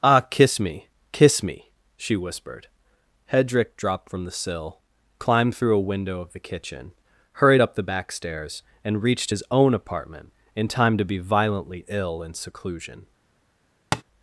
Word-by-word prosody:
"Ah, 140 -2 +9
kiss 130 0 +4
me! 90 -8 -5 0.2
Kiss - - +7
me!" - - -8 0.3
she 110 - -2
whispered. 90 -3 -9 0.6
Hedrick 125 -3 +1
dropped 95 -2 -4
from 90 -2 -8
the 90 - -11
sill, 85 -3 -7 0.4
climbed 120 0 +3
through 115 -4 +2
a 100 0 -1
window 95 -2 -4
of 90 0 -15
the - - -13
kitchen, - - -12 0.4
hurried 135 -2 +7
up 115 - +3
the 105 - -3
back 95 0 -5
stairs, 80 -3 -8 0.2
and 105 0 -2
reached 120 -2 +1
his 105 -2 -2
own 135 +1 +6
apartment 110 - -6 0.2
in 110 +1 -1
time 115 -1 +3
to 105 - +1
be 95 0 -4
violently 100 -2 -1
ill 90 -5 -5
in 80 0 -14
seclusion. 85 -1 -10
105 Hz, 155 wpm, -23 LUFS, 90-120 Hz, 0.6 s, Ah